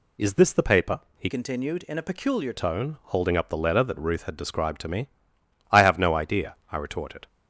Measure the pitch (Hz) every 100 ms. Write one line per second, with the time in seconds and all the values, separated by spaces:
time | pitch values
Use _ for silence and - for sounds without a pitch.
0 | _ - 104 127 180 - - 95 - 92
1 | _ _ - 247 233 127 135 175 - 160
2 | 160 180 269 254 135 - 90 82 139 151
3 | - 92 90 87 - 78 82 95 131 -
4 | 80 85 - 78 - - 78 78 80 92
5 | 139 _ _ _ _ _ _ 104 98 87
6 | 90 80 78 101 78 - _ 78 73 -
7 | 73 - - _